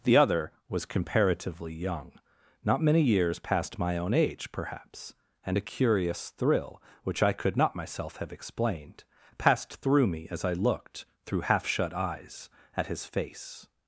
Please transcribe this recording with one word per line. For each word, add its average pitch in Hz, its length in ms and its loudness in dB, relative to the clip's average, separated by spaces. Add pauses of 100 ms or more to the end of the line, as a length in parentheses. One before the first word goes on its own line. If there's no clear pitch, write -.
The 117 140 6
other 90 340 2 (180)
was 92 160 -2
comparatively 90 880 0
young, 80 460 -8 (440)
not 120 180 2
many 156 200 4
years 95 380 4
past - 400 -2
my 87 180 0
own 90 160 -2
age, 120 380 -2
perhaps, - 640 -10 (280)
and 92 140 -2
a 104 60 2
curious 101 720 0
thrill, 123 500 0 (220)
which - 200 0
I 101 100 4
could 98 220 -2
not 139 200 2
myself 82 420 -8
have 85 160 -8
explained, 90 720 -6 (320)
passed - 400 2
through 135 300 4
me 80 220 -4
as 85 140 -6
I 90 100 0
looked, 95 520 -2 (200)
through 90 160 -2
half 98 240 2
shut 87 280 -2
eyes, 90 560 -8 (260)
at 85 120 -2
his - 180 -6
face. - 640 -8 (180)